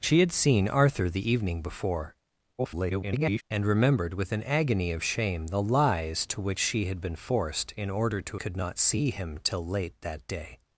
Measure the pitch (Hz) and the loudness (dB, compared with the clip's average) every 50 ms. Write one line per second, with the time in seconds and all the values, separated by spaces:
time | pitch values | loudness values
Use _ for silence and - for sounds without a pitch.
0 | - - 151 165 185 175 - - - 147 127 101 95 104 - 139 139 143 - - | 2 4 6 6 6 4 2 2 4 6 6 6 4 4 4 6 4 4 4 2
1 | 95 90 85 95 98 113 120 123 104 90 85 82 80 87 - - - 98 87 80 | 0 0 0 0 2 2 2 2 2 0 -2 -2 -4 -6 -6 -2 -2 -2 0 -2
2 | 76 - - _ _ _ _ _ _ _ _ - 127 - - 82 92 90 92 98 | -4 -8 -12 _ _ _ _ _ _ _ _ -6 -6 -4 -2 -2 0 0 0 -2
3 | 95 101 117 135 156 165 196 - - _ 110 104 101 104 104 107 120 139 143 107 | -2 -2 0 0 2 0 0 -2 -4 _ -2 0 2 4 4 6 6 4 4 2
4 | 87 85 92 92 95 - 113 107 - - 143 156 160 131 110 95 90 87 82 82 | 0 -2 -2 -4 -2 -2 -2 -4 -2 -2 -2 0 2 2 2 2 2 0 -2 -2
5 | - - - - 113 101 90 82 80 80 92 101 101 104 120 139 147 135 95 82 | -2 -4 -2 0 0 0 -2 -2 -4 -2 -2 0 0 2 2 4 4 4 2 0
6 | 80 78 80 - - - - 110 95 101 95 - - - - 110 98 90 95 87 | -2 -4 -4 -4 -4 -4 -4 -4 -2 -2 -2 0 -2 0 0 -2 -2 -2 -4 -4
7 | 87 90 82 - - - 131 113 85 78 - - - - - - 104 98 95 104 | -4 -6 -6 -6 -4 -2 0 0 0 -2 -4 -6 -8 -8 -8 -8 -6 -4 -2 0
8 | 117 113 107 98 - - - 98 - 104 87 92 92 87 92 - - - - 107 | 0 0 -2 -2 -6 -6 -10 -6 -6 -6 -4 -4 -4 -4 -2 -2 0 0 2 2
9 | 143 139 107 - 92 80 78 78 - - - 90 82 85 95 101 90 82 - _ | 0 0 -2 -2 -6 -6 -8 -6 -4 -4 -4 -2 -4 -2 -2 -2 -4 -4 -10 _
10 | - 85 80 78 - - 98 82 78 - - _ _ _ _ | -8 -8 -8 -8 -8 -8 -8 -8 -8 -12 -16 _ _ _ _